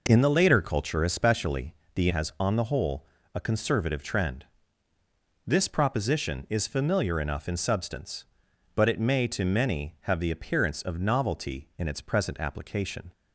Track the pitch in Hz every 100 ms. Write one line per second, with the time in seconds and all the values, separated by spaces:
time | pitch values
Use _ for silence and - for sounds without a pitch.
0 | - 113 143 147 185 120 - 76 - 80
1 | 85 - 117 117 85 67 69 - _ -
2 | 90 82 78 - 95 110 113 139 82 67
3 | _ _ _ - - 110 - 131 80 73
4 | - 107 82 65 - _ _ _ _ _
5 | _ _ _ _ - 165 - - 139 113
6 | 104 156 - 67 73 107 - 135 143 190
7 | 101 82 76 71 - 87 - 104 - 62
8 | - - - _ _ _ _ - 107 101
9 | 113 135 120 - 92 101 131 78 73 -
10 | - 90 85 80 - 165 92 73 - 85
11 | 98 123 120 78 - 67 - - 82 73
12 | - 107 - 71 76 80 - 104 98 -
13 | 87 _ _